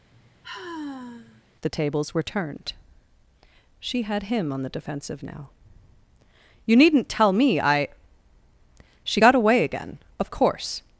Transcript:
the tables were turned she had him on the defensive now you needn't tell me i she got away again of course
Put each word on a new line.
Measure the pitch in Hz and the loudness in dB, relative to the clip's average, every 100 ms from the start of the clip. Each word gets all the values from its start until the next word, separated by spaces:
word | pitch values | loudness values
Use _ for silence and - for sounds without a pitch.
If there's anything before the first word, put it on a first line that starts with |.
| _ _ _ _ - 392 359 320 294 269 247 233 226 - _ _ | _ _ _ _ -18 -14 -10 -10 -10 -10 -14 -18 -20 -20 _ _
the | 160 | -6
tables | - 147 147 151 | -2 -2 -2 -2
were | 165 | -4
turned | - 214 156 - - - - - _ _ _ _ _ _ _ _ | -4 -6 -6 -10 -14 -16 -20 -20 _ _ _ _ _ _ _ _
she | - 247 | -6 -6
had | 214 208 | -4 -6
him | 202 240 151 | -2 -4 -2
on | 135 | -4
the | 131 | -6
defensive | - 147 143 - 143 | -8 -8 -10 -10 -12
now | - - 139 _ - - - _ _ _ _ _ _ _ | -12 -14 -18 _ -20 -20 -20 _ _ _ _ _ _ _
you | - 233 | 4 6
needn't | 330 294 - | 8 6 0
tell | - 214 | 2 2
me | 190 277 160 | 4 2 2
i | 139 147 143 - - _ _ _ _ _ _ _ _ _ | 2 0 -2 -8 -20 _ _ _ _ _ _ _ _ _
she | - - | -4 4
got | 220 | 6
away | 254 214 240 | 6 4 4
again | 151 - 85 - _ - | 2 -4 -10 -16 _ -8
of | - | -8
course | - 220 - - - _ | 0 0 0 -8 -10 _